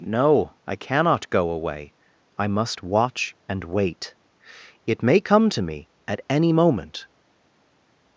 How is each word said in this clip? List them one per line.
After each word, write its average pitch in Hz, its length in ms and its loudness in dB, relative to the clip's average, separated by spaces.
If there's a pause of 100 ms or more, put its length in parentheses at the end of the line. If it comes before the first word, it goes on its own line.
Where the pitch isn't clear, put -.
No, 120 520 2 (100)
I 95 100 -6
cannot 147 540 0
go 87 220 0
away. 76 420 -6 (420)
I 101 120 -2
must 104 340 -4
watch 107 540 -2 (120)
and 95 160 -6
wait. 87 520 -4 (680)
It - 200 -2
may 147 180 4
come 214 300 4
to 120 100 -4
me 78 280 -8 (180)
at 101 200 -6
any 160 240 2
moment." 160 540 0 (1120)